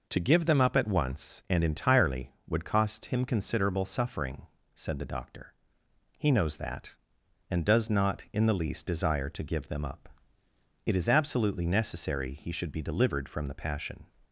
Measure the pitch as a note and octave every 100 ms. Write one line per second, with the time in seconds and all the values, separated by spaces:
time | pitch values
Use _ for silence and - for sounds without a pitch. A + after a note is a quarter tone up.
0 | _ F#2+ F2 F3 D#3+ C#3+ B2+ C3+ A2+ F#2
1 | C2 C2 - - _ F2+ E2 D2+ - C3
2 | E2 C2 B1 _ - D#2+ - G#2+ G#2+ -
3 | - B2 B2+ A2 - A2 G2 F#2+ F#2+ -
4 | B2 - C2+ C2+ - _ _ - - D2
5 | D2 C#2 - - - _ _ _ _ _
6 | _ _ D3 B2 D#2 - B1 B1+ - -
7 | _ _ _ _ _ F2 E2 A#2 A2 G#2
8 | G2 - - G#2+ A2 G2 D#2 - - E2
9 | F2 D2 C#2 - D2+ D#2+ - D2 C#2+ C#2
10 | - - _ _ _ _ _ _ - F#2+
11 | F2 C#3 D3 B2+ G#2+ E2+ F2 G2 A2+ -
12 | - C#2+ C2 C#2 E2+ - E2 D#2 D2+ D#2+
13 | B2 D2 C#2 D#2+ C#2+ C#2 D#2+ C#2+ - -
14 | - _ _